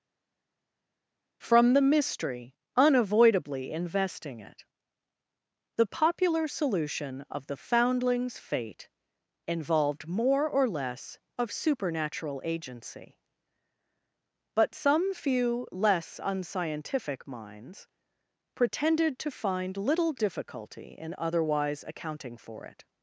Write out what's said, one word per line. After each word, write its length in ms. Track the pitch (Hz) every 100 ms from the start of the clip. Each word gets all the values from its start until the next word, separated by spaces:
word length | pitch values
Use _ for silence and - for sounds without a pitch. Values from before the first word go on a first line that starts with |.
| _ _ _ _ _ _ _ _ _ _ _ _ _ _
From 320 | - 233 240
the 80 | 262
mystery 760 | 269 302 - - 147 123 123 _ _ -
unavoidably 920 | 294 262 202 214 233 196 147 135 131
investing 680 | 160 175 196 190 - 151 117
it, 240 | 98 - - _ _ _ _ _ _ _ _ _ _ -
the 120 | 226
popular 600 | - 320 - 359 320 311
solution 800 | - 285 190 147 - 143 131 139
of 160 | 143 -
the 100 | 139
foundling's 800 | - 233 240 254 247 247 247 -
fate 520 | - 139 113 - - _ _ _ _ _ -
involved 600 | 170 147 160 147 147 156
more 400 | 185 247 269 294
or 220 | 277 254
less 480 | 165 127 123 - - _ -
of 120 | 240
supernatural 920 | - 311 277 185 160 151 - 151 139
agency. 760 | 165 165 143 123 - 113 107 _ _ _ _ _ _ _ _ _ _ _ _ _ _
But 220 | - 220
some 380 | - 285 311 381
few 520 | 381 285 254 240 240 247
less 480 | 185 208 180 - -
unscientific 1040 | - 196 180 190 165 151 - 262 - 135
minds 640 | - 123 104 107 123 196 - _ _ _ _ _ _
pretended 640 | - 240 - 311 320 320 262
to 120 | 302
find 460 | - 202 185 185 190
little 340 | 208 330 330
difficulty 800 | 269 208 - 123 123 107 - 123 -
in 160 | 160 -
otherwise 680 | 165 170 156 151 147 147 -
accounting 500 | - 165 151 127 117
for 280 | - 110
it. 180 | - - - _